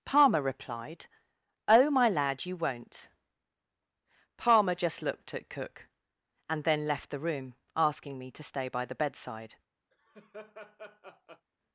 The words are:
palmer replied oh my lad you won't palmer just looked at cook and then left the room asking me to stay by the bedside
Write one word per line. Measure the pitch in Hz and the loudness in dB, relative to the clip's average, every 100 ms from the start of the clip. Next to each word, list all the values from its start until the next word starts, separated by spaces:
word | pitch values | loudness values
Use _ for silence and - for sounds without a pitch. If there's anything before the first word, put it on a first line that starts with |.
palmer | - 285 277 170 | 2 6 6 6
replied | 135 - - 117 120 170 - _ _ _ _ _ - | 0 -6 -8 -8 -8 -14 -18 _ _ _ _ _ 6
oh | 226 294 | 6 6
my | 277 240 | 4 4
lad | 170 139 135 | 2 0 -2
you | 175 | -6
won't | 180 156 120 117 - - _ _ _ _ _ _ _ _ _ _ _ _ | -4 -4 -4 -10 -14 -14 _ _ _ _ _ _ _ _ _ _ _ _
palmer | _ 240 226 190 | _ 6 6 6
just | 180 170 - | 0 -2 0
looked | 151 - - | -4 -6 -10
at | - - | -10 -8
cook | - - - - _ _ _ _ _ - | -10 -10 -12 -20 _ _ _ _ _ -6
and | 156 | -2
then | 156 151 151 | 0 0 0
left | 143 - | -4 -4
the | 139 | -6
room | 165 143 131 - _ | -4 -4 -8 -16 _
asking | - 156 143 143 135 | 0 0 0 -10 -10
me | 127 | -12
to | - | -10
stay | 151 139 131 | -8 -6 -4
by | 127 | -4
the | 123 | -6
bedside | 127 147 - - 110 113 - _ _ _ _ _ 208 _ 208 208 220 208 _ 208 _ - _ _ - _ _ _ | -4 -4 -4 -10 -10 -14 -20 _ _ _ _ _ -20 _ -18 -18 -20 -20 _ -20 _ -20 _ _ -20 _ _ _